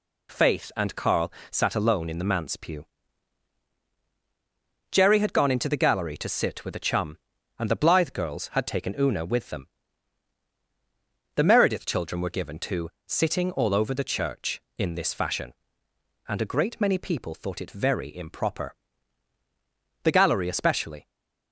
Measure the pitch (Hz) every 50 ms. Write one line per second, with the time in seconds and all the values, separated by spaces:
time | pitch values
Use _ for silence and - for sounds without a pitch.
0 | _ _ _ _ _ - - - 175 139 101 87 - - - 113 104 101 - -
1 | - 123 95 85 82 87 - - - - - - 120 101 - 110 104 117 107 87
2 | 82 82 80 85 90 101 98 90 80 - - - - - 78 73 76 _ _ _
3 | _ _ _ _ _ _ _ _ _ _ _ _ _ _ _ _ _ _ _ _
4 | _ _ _ _ _ _ _ _ _ _ _ _ _ _ _ _ _ _ - 190
5 | 185 202 214 214 208 196 - 156 143 139 131 123 - 139 147 135 165 143 117 98
6 | 87 80 76 - - 101 - - - 92 - - - 98 82 90 - - - 107
7 | 92 76 78 _ _ _ _ _ _ _ _ - 117 101 110 - 151 160 180 185
8 | 175 - _ - 87 76 73 87 - - - 131 127 - - 92 - 92 101 -
9 | 139 139 107 82 82 90 117 123 - - - 71 67 _ _ _ _ _ _ _
10 | _ _ _ _ _ _ _ _ _ _ _ _ _ _ _ _ _ _ _ _
11 | _ _ _ _ _ _ _ - 147 175 220 247 214 135 113 - - - - 92
12 | 87 - - 87 87 87 - 98 85 73 78 78 - - 101 87 85 80 _ _
13 | _ - - - 165 156 - 180 180 185 - - 123 104 98 104 110 110 135 135
14 | 135 - - - 87 73 60 _ - - - - _ _ _ - 107 87 82 82
15 | - - - - 85 76 - - 64 62 - _ _ _ _ _ _ _ _ _
16 | _ _ _ _ _ - 107 98 110 104 - 131 175 233 - - 214 196 190 180
17 | - - 170 - - - 80 - - 98 90 - 90 - - 101 113 135 127 87
18 | 69 71 - 87 82 78 - - 113 101 - - 73 65 - _ _ _ _ _
19 | _ _ _ _ _ _ _ _ _ _ _ _ _ _ _ _ _ _ _ _
20 | _ 160 147 185 196 170 123 101 90 87 - - - - - - - 82 76 73
21 | - _ _ _ _ _ _ _ _ _